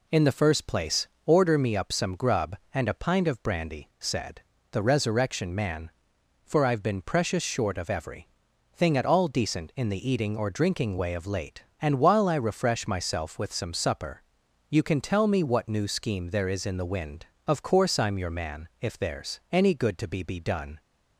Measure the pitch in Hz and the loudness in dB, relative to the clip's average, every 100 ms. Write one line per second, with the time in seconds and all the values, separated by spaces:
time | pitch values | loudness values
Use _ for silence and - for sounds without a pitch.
0 | _ 160 147 - 151 147 - 104 80 - | _ 4 4 6 4 4 0 -4 -2 -4
1 | - _ - 175 180 151 127 101 87 - | -4 _ 4 6 6 4 2 0 -2 -4
2 | 101 92 127 98 78 95 _ 135 117 - | -4 0 2 2 0 -8 _ -2 -2 -2
3 | - 190 165 120 117 87 80 76 - _ | 0 0 0 -2 -4 -4 -6 -10 -16 _
4 | - 90 65 - _ _ _ 117 104 147 | -6 -6 -6 -16 _ _ _ 0 2 2
5 | 127 110 127 - 92 92 101 80 82 _ | 2 0 0 -2 -4 -2 -4 -6 -12 _
6 | _ _ _ _ _ 156 131 117 107 95 | _ _ _ _ _ 2 2 2 0 -2
7 | - 170 175 175 - - 104 95 87 92 | 0 0 0 -2 -2 0 0 -2 -4 -4
8 | - 73 - _ _ _ _ - 175 139 | -6 -16 -18 _ _ _ _ 0 2 4
9 | - 170 175 131 107 92 80 - 117 95 | 4 2 2 0 -2 -4 -8 -4 -2 -2
10 | 131 123 104 107 104 95 175 180 117 92 | -2 -2 -2 -2 -4 0 0 0 -2 -2
11 | 87 87 87 98 71 - _ _ 151 139 | -2 -4 -4 -6 -6 -14 _ _ 0 4
12 | 156 214 190 160 113 - 123 117 - 92 | 6 6 2 0 -2 0 -2 0 -2 -4
13 | - 90 78 - 104 - 87 85 - - | -2 -4 -6 -6 -6 -6 -6 -4 -2 -2
14 | 71 - _ _ _ _ _ 147 - 147 | -8 -12 _ _ _ _ _ 0 2 -2
15 | - 202 214 202 147 117 - 107 101 - | 2 2 4 2 2 0 0 -2 -2 -4
16 | - 98 87 101 92 95 101 92 90 95 | -2 -4 -2 -2 0 -2 -4 -4 -2 -4
17 | 78 73 - _ - 147 - 190 190 - | -4 -12 -18 _ -2 -2 2 2 4 0
18 | 107 98 87 85 80 73 82 _ 117 - | 0 0 -4 -4 -6 -8 -16 _ -8 -4
19 | 90 71 - - _ 180 196 160 113 95 | -6 -4 -10 -14 _ 2 4 4 -2 -2
20 | 90 98 87 90 82 85 71 80 _ _ | -6 -6 -6 -6 -4 -4 -6 -14 _ _
21 | _ | _